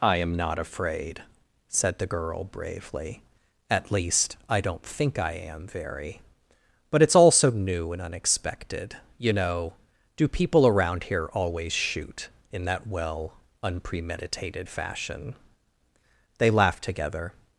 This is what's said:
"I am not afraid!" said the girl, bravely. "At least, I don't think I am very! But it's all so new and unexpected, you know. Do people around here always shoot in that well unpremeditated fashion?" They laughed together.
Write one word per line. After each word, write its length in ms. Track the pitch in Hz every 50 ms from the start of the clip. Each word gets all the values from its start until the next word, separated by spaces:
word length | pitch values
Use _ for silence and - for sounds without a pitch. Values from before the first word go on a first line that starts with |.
"I 160 | - 107 92
am 180 | 87 87 85 87
not 220 | 85 85 82 80
afraid!" 640 | - 82 - - - 92 82 80 80 73 80 85 - - - _ _ _ _ _ _ _ _
said 300 | - - - 92 85 -
the 80 | 98
girl, 400 | 92 - 85 82 82 85 85 95
bravely. 760 | 95 - 87 82 82 85 85 - - - 71 - - - - _ _ _ _ _ _ _ _ _ _
"At 220 | - 95 - -
least, 460 | 104 98 87 85 - - - - - - -
I 140 | - 117 101
don't 200 | 98 95 85 - -
think 360 | - - - 151 143 - -
I 140 | 85 80 82
am 340 | 87 87 82 78 78 78
very! 540 | 104 - 92 78 71 - 69 73 76 - - - _ _ _ _ _ _ _ _ _ _ _ _ _
But 120 | - 151
it's 140 | 156 - -
all 160 | 180 170 165
so 180 | - - - 135
new 420 | 120 104 95 95 90 85 82 82
and 100 | 87 87
unexpected, 960 | 90 85 85 82 - - - - - 80 - - - - - - 87 117 - - - _ -
you 160 | _ 120 113
know. 440 | 104 101 92 87 87 85 85 82 - _ _ _ _ _ _ _ _
Do 120 | - 156
people 400 | 143 - - 180 160 - 160 135
around 380 | 120 104 98 90 85 90 90 -
here 200 | - 104 87 80 - -
always 400 | 101 90 87 85 85 82 82 -
shoot 560 | - - - - - - - - - - - - _ _ _
in 140 | - 95 90
that 200 | 90 92 90 -
well 460 | 107 98 87 82 80 80 80 80 - - - _ _ _ _ -
unpremeditated 1040 | 98 87 87 - - - 85 85 85 85 - - - - - 98 87 - 92 92
fashion?" 680 | - - - - 90 92 - - - 69 71 - - - - - _ _ _ _ _ _ _ _ _ _ _ _ _ _ _ _ _ _ _
They 120 | 120 113
laughed 320 | 107 104 98 90 - -
together. 500 | - - 92 - 76 76 76 82 85 92 - - _ _ _